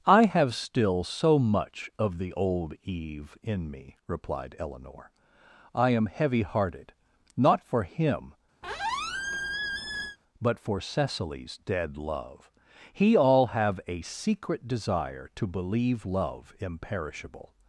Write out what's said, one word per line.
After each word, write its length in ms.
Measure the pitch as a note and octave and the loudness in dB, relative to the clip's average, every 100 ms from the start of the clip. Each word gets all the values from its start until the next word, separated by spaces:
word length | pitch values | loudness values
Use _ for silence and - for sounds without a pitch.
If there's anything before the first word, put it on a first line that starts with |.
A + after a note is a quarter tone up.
| - | 8
"I 180 | G3+ | 8
have 300 | A3 F3 C#3 | 8 6 4
still 480 | - - C3 G#2+ F2+ | 0 -2 2 4 4
so 340 | F2 - D#3+ D3+ | 0 2 6 6
much 540 | A#2 G2+ D2+ - - - | 6 4 2 -8 -14 0
of 180 | G#2+ E2+ | 0 0
the 160 | F2+ | -4
old 400 | - F#2+ F2+ E2 D#2+ | 0 2 2 -2 -6
Eve 560 | - F2 D#2 D2+ D2+ - | -6 -6 -6 -10 -12 -12
in 260 | A2 G2+ D#2 | -6 -4 -4
me," 280 | C2+ C2 _ - | -8 -16 _ -8
replied 500 | E2 - C#2 C2 - | -8 -4 -6 -6 -8
Eleanor. 540 | D#2 C2 C2 B1+ - _ _ _ - - - | -8 -8 -16 -18 -20 _ _ _ -20 -20 -8
"I 160 | A#2+ B2+ | 0 4
am 160 | A#2 A2 | 4 0
heavy 360 | - D3+ A#2+ | 0 0 2
hearted, 520 | G#2+ A2 F#2+ - - _ _ _ _ - | 0 0 0 -4 -20 _ _ _ _ 2
not 260 | C#3 - | 4 4
for 220 | _ A#2+ | _ -2
him, 500 | F#2 - D#3+ D#2+ C2 _ _ _ F4+ D5+ G5+ C6+ C6+ - G5+ G5+ G#5+ G#5+ A5 - A5 G#5 - - _ _ | -2 0 0 0 -6 _ _ _ -12 -6 -4 -4 -6 -6 -6 -6 -6 -6 -6 -8 -8 -10 -10 -16 _ _
but 160 | A#2 A2 | -4 -4
for 240 | - G2 | -4 -6
Cecily's 760 | - - C#3 - E2+ C#2 B1 - | -4 -4 -2 -4 -8 -8 -14 -14
dead 320 | - F#2 E2 C#2+ | -4 -4 -4 -6
love. 520 | D2+ D2 B1 - - _ _ - - | -6 -6 -8 -18 -20 _ _ -20 -20
He 240 | - G3+ A3 | 2 4 6
all 300 | C3+ C3 A#2+ | 6 6 4
have 340 | A#2+ G#2 F#2 - | 2 0 -2 -6
a 140 | F2 | -8
secret 680 | - - - G#3+ - D#3+ A#2+ | -8 -6 -4 -2 -4 -6 -4
desire 640 | B2 - F2 C2+ C2+ C2 | -4 0 -2 -2 -8 -14
to 140 | - G2+ | -6 -4
believe 580 | F#2 F2+ A2+ B2 A#2+ G2 | -4 -2 0 0 -2 -2
love 480 | F#2 D#2+ B1 C2 - | -2 -2 -6 -16 -10
imperishable." 920 | F#2+ E2 - G2 D2+ - E2+ - - _ | -10 -8 -8 -6 -6 -10 -16 -18 -20 _